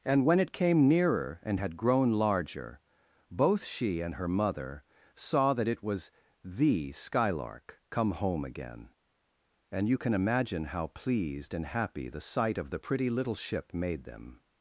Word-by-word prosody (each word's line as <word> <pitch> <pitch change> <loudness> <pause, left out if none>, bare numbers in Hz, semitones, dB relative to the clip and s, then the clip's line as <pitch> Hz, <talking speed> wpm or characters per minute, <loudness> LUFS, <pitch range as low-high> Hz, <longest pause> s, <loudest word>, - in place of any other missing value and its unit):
And 135 -1 +4
when 170 +4 +7
it 190 - +1
came 170 -6 +5
nearer 155 - +3
and 100 -3 -1
had 95 -4 -4
grown 125 +2 +4
larger, 105 -7 -1 0.5
both 195 - +3
she 95 -9 -2
and 85 0 -5
her 90 -1 -5
mother 85 -8 -2 0.3
saw 135 0 +2
that 115 -3 -1
it 115 -3 -2
was 100 -5 -4 0.3
the 90 - +1
"Skylark" - - -3
come 110 -3 +1
home 85 -5 -2
again, - - -12 0.8
and 100 +4 -1
you 130 - +4
can 120 -2 0
imagine 100 -4 +1
how 80 +1 -4
pleased 80 - -3
and 80 -2 -4
happy 65 -2 -4
the - - -10
sight 110 -1 -1
of - - -5
the - - -5
pretty 130 -2 -1
little 120 -1 -1
ship - - -6
made 85 -5 -3
them. 65 0 -16
100 Hz, 165 wpm, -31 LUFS, 85-125 Hz, 0.8 s, when